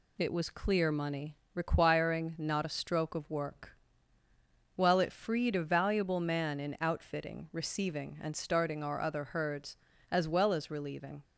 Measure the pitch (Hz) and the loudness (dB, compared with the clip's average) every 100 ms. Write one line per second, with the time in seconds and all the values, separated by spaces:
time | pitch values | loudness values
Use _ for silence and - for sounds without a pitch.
0 | _ - 175 170 165 - - 190 160 151 | _ -4 -2 -2 -4 -4 0 4 4 2
1 | 147 143 147 - _ 175 - 170 165 165 | -2 -4 -8 -12 _ -8 2 6 8 6
2 | 165 165 160 160 156 151 151 - - 170 | 4 0 -2 -4 -2 0 -2 -6 0 0
3 | 160 165 151 151 143 - - - _ _ | 0 -4 -4 -4 -4 -8 -20 -20 _ _
4 | _ _ _ _ _ _ _ - 180 185 | _ _ _ _ _ _ _ 2 6 6
5 | 180 - - 233 240 196 156 175 196 214 | 4 -2 -2 0 2 0 2 2 4 0
6 | 185 180 170 165 156 143 143 - 165 165 | 0 0 0 0 0 -2 -4 -2 -2 -2
7 | - 151 - - 165 165 - - 190 147 | -6 -8 -8 -12 -8 -8 -6 -4 -4 -4
8 | 139 147 156 151 - 170 165 151 147 143 | -8 -8 -8 -8 0 0 2 -2 -4 -2
9 | 160 151 143 170 151 143 - - _ _ | -2 -4 -4 -4 -2 -4 -10 -20 _ _
10 | _ 175 160 170 208 170 - 151 143 139 | _ 0 2 4 4 2 -2 -8 -6 -8
11 | 139 143 - | -10 -14 -16